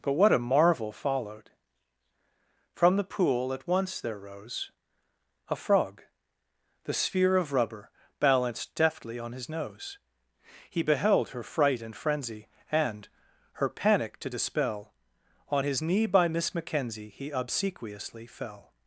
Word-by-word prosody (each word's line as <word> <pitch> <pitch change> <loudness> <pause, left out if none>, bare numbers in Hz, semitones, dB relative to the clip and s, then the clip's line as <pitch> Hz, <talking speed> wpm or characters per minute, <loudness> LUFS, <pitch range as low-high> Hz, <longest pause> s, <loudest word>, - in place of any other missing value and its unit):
But 140 - 0
what 200 +9 +7
a - - +5
marvel 130 -1 +4
followed! 110 -4 -4 1.2
From 180 +2 +5
the 205 - +2
pool 135 -10 0
at 130 0 -8
once 185 +1 0
there 115 -3 -4
rose 100 +3 -8 0.8
A - - 0
frog, - - +2 0.8
the - - -3
sphere 185 0 +3
of 175 -6 +1
rubber 110 -4 -1 0.3
balanced 125 -4 +2
deftly 155 -7 0
on 120 0 -7
his 125 +1 -8
nose. 395 - -7 0.7
He 170 - -1
beheld 155 +7 +3
her 125 -2 -7
fright 140 -4 +2
and 115 -1 -10
frenzy, 120 -8 -3 0.2
And, 125 -10 0 0.5
her - - 0
panic - - +1
to - - -4
dispel, 105 - -2 0.6
On 140 -1 +1
his 140 0 0
knee 190 +7 +2
by 190 -5 +5
Miss 165 +2 -1
Mackenzie 125 -11 -4
He 140 +8 -9
obsequiously 125 - -4
fell. 105 - -11
135 Hz, 135 wpm, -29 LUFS, 115-170 Hz, 1.2 s, what